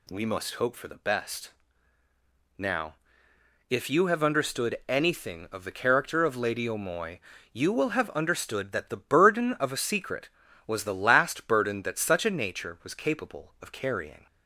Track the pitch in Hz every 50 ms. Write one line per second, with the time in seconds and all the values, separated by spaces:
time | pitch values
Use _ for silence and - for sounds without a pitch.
0 | _ - 90 98 110 110 104 85 - - - - 117 120 - - - 85 - -
1 | _ 104 104 95 - - - - - - _ _ _ _ _ _ _ _ _ _
2 | _ _ _ _ _ _ _ _ _ _ _ - 98 98 90 82 80 80 - _
3 | _ _ _ _ _ _ _ _ _ _ _ _ _ _ 127 120 - - 131 165
4 | 190 180 170 160 151 151 151 156 143 - - - 120 113 104 - - - 127 139
5 | 156 175 165 - - 110 87 82 87 85 - 95 92 95 - - - 127 127 139
6 | 139 - - 160 165 156 127 123 120 117 117 120 117 117 110 104 101 95 87 85
7 | 82 82 87 - _ - - - - _ _ 107 139 180 220 262 269 247 196 247
8 | 247 - - 151 160 160 170 - - - 113 101 98 101 104 104 - _ 120 101
9 | _ _ 135 156 190 214 208 226 240 247 254 - 139 127 131 - - - 208 196
10 | - - 90 - - - _ _ _ - - - _ - 110 104 92 104 98 92
11 | 98 113 123 147 170 165 - - - - 113 107 101 104 101 101 92 95 - -
12 | - - 160 175 - 226 196 151 110 95 87 - - 87 85 _ _ 92 - -
13 | - 151 156 151 - - - 71 71 - _ _ - - - - - 131 123 92
14 | 78 73 - - - _ _ _ _